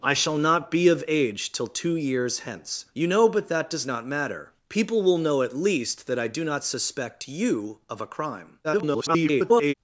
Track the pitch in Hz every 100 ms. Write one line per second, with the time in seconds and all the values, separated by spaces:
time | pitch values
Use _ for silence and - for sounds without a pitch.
0 | 139 139 - 151 156 170 - 165 175 160
1 | 156 156 123 101 - - 117 - 170 165
2 | 139 127 123 - - 92 - - - -
3 | 170 196 226 208 - 165 156 160 123 117
4 | 120 143 139 85 73 _ _ 208 220 226
5 | 185 175 160 143 123 127 196 165 113 -
6 | - 123 117 113 160 143 - 127 - -
7 | 120 - - 147 240 131 104 107 _ 113
8 | 107 - 156 104 82 _ 156 196 156 143
9 | - 170 156 139 127 156 143 139